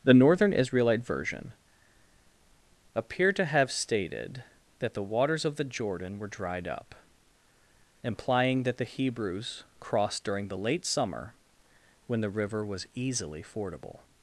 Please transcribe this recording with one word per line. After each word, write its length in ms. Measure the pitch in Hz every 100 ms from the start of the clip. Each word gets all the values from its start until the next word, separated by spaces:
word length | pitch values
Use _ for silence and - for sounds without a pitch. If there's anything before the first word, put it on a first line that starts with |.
The 100 | 131
Northern 360 | 127 135 180 208
Israelite 540 | - 127 127 117 113
version 480 | 120 69 - - - - _ _ _ _ _ _ _ _ _ _ _ _ _
appear 380 | 113 - - 185
to 120 | 196
have 260 | 170 151 131
stated 720 | - - 110 90 55 - 127 - _ _ _
that 160 | 120
the 80 | -
waters 420 | 98 110 143 160
of 120 | 156 147
the 80 |
Jordan 540 | 139 - 107 87 92 101
were 100 | 104
dried 400 | - 90 90 87
up, 260 | 62 - - _ _ _ _ _ _ _ _ _ _
implying 600 | 123 101 - 123 127 131
that 120 | 127 123
the 80 |
Hebrews 800 | 120 - 131 120 104 92 117 - - -
crossed 420 | - 113 101 -
during 260 | - 101 101
the 80 |
late 300 | 95 107 160
summer 500 | - - 113 60 107 - _ _ _ _ _ _ -
when 140 | 117
the 80 | 107
river 340 | 104 104 107
was 240 | 104 95 - 123
easily 460 | 127 120 82 76
fordable. 560 | - 110 98 73 50 50 - _